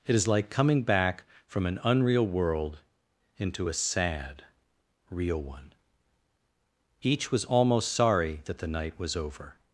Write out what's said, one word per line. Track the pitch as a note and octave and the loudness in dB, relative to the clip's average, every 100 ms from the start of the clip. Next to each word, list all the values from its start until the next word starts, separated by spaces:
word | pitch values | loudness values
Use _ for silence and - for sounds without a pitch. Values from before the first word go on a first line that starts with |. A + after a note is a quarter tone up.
It | - | 2
is | A2+ G#2+ | 2 4
like | G#2 G#2 | 2 0
coming | - C#3+ D3 | 0 2 2
back | A#2 G2 F#2 F#2 - - | 4 4 2 -2 -14 -20
from | _ G2+ | _ -2
an | F2+ F#2 | -2 0
unreal | A#2 B2+ B2 B2 | 2 4 4 2
world | G#2+ F2+ E2+ D#2 D#2 D#2 _ _ _ _ _ - | 2 2 0 0 -4 -8 _ _ _ _ _ -6
into | G2 - F2 | -6 -4 -4
a | |
sad, | D#2+ - G2 F2 D2+ C2+ C2+ - _ _ _ _ _ _ | -4 -4 0 -2 -4 -10 -16 -20 _ _ _ _ _ _
real | F2 F2 D#2+ | -6 -4 -4
one. | C#2 C2+ C2+ _ _ _ _ _ _ _ _ _ _ _ _ _ | -6 -14 -18 _ _ _ _ _ _ _ _ _ _ _ _ _
Each | B2+ C#3+ - | -2 0 0
was | B2 | -4
almost | - B2 B2 A#2+ - | 2 2 4 2 0
sorry | - A#2 F#2+ D#2+ D#2 - | 2 2 4 0 -4 -10
that | F2 | -8
the | D#2+ | -6
night | D#2+ D#2+ - | -4 -6 -6
was | E2+ F2 | -6 -6
over. | D2+ - - - _ | -8 -10 -20 -20 _